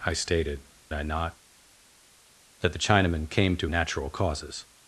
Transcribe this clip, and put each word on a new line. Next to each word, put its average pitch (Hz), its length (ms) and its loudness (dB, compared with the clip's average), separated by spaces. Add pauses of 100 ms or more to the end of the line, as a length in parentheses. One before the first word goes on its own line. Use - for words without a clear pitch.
"I 82 80 0
stated, 76 480 -2 (320)
I 73 100 -4
not, 80 340 -4 (1200)
that 85 120 0
the 82 60 -10
Chinaman 85 520 4
came 95 280 2
to 80 120 -2
natural 82 400 -2
causes? 76 560 -4 (220)